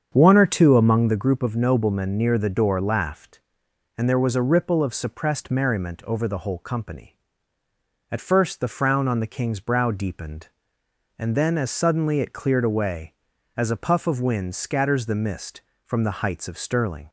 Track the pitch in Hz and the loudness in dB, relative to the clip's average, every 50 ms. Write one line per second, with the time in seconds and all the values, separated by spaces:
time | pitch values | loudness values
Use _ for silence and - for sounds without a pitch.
0 | _ _ _ 127 156 180 196 208 196 - - - 175 147 131 117 110 113 113 113 | _ _ _ 6 8 8 8 8 6 4 4 4 6 8 8 6 6 6 4 4
1 | 117 110 110 101 104 135 135 131 127 113 107 117 120 127 131 120 110 107 98 98 | 2 2 0 0 0 0 0 0 -2 -4 -2 0 0 2 2 2 2 0 0 0
2 | 95 95 98 104 113 120 120 110 101 104 92 117 113 101 95 92 95 104 110 104 | -2 -2 -2 -2 0 0 0 0 0 -2 0 0 0 2 0 0 0 0 -2 -2
3 | 85 76 76 - - _ - _ _ _ _ _ _ _ _ _ _ _ _ - | -2 -4 -8 -14 -20 _ -20 _ _ _ _ _ _ _ _ _ _ _ _ -2
4 | 117 123 127 127 127 127 117 127 123 131 160 175 - - 175 160 151 127 - - | 0 0 2 2 2 2 0 0 2 2 2 2 2 2 0 0 0 -2 -4 -6
5 | - 117 _ - - 151 151 - - - 127 131 135 131 117 101 90 87 85 - | -8 -8 _ -4 -4 -4 -4 -4 -4 -4 -2 0 0 0 0 0 -2 -6 -8 -10
6 | - - 117 107 117 107 98 90 - 104 92 85 _ - 127 117 107 - 80 65 | -6 -6 -4 -2 -2 -4 -4 -4 -4 -6 -6 -6 _ -6 -6 -6 -6 -8 -12 -14
7 | 57 - _ _ _ _ _ _ _ _ _ _ _ _ _ _ _ _ _ _ | -14 -20 _ _ _ _ _ _ _ _ _ _ _ _ _ _ _ _ _ _
8 | _ _ - 117 - - 185 190 185 - - _ - 120 - - 139 135 135 139 | _ _ -10 -10 -2 2 2 2 2 0 -4 _ -8 -8 -4 -2 0 0 0 0
9 | 135 131 120 113 110 - - - 123 117 110 95 _ - 120 123 123 120 107 98 | 0 0 0 -2 -2 -4 -4 -4 -4 -4 -4 -6 _ -2 0 0 0 0 -2 -2
10 | 101 92 - - 82 76 78 80 - _ _ _ _ _ _ _ _ _ _ _ | -4 -6 -6 -6 -10 -10 -10 -12 -14 _ _ _ _ _ _ _ _ _ _ _
11 | _ _ _ - 113 113 113 135 151 165 170 160 135 123 - - - 170 160 160 | _ _ _ -6 -4 -2 0 0 0 0 0 -2 -4 -4 -4 0 0 0 0 0
12 | 160 151 151 143 127 - - - - 135 131 127 120 113 107 110 104 98 87 82 | 0 0 0 -2 -2 -4 -8 -4 -2 0 2 2 2 0 0 0 -2 -2 -4 -6
13 | 80 - _ _ _ _ _ _ _ _ _ 120 120 110 113 - - - 170 170 | -10 -14 _ _ _ _ _ _ _ _ _ -4 -2 -2 -2 -4 0 0 0 0
14 | - 170 147 123 123 127 117 104 92 90 92 - - - - 135 135 139 143 131 | 0 -2 -2 -2 -2 -2 -2 -2 -4 -6 -8 -8 -8 -4 -2 -2 0 0 0 -2
15 | 113 113 107 104 110 107 87 - - - _ - _ _ _ _ _ _ - 113 | 0 -2 -2 -2 -2 -4 -4 -8 -12 -16 _ -20 _ _ _ _ _ _ -2 -2
16 | 113 107 95 - - 101 87 - - - 85 - - - - 123 117 101 80 76 | -2 -2 -2 -2 -4 -4 -4 -4 -8 -12 -10 -12 -8 -2 -2 0 0 -2 -4 -8
17 | 73 76 | -12 -16